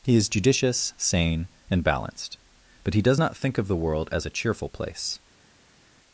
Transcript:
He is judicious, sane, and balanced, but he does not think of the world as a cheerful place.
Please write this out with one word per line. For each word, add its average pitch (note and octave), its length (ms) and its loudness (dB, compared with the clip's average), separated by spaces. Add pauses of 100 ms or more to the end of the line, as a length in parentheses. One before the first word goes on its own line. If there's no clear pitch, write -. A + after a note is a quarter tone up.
He B2 120 4
is A2 140 4
judicious, B2 680 2
sane, E2+ 500 0 (220)
and F#2 140 2
balanced, - 560 -4 (440)
but F2+ 120 -2
he G#2 80 4
does C3+ 180 4
not - 160 0
think C3+ 220 -4
of G#2 100 -2
the G2 80 0
world D#2+ 360 0
as D#2+ 140 -2
a - 100 -10
cheerful - 340 -4
place. - 500 -8 (920)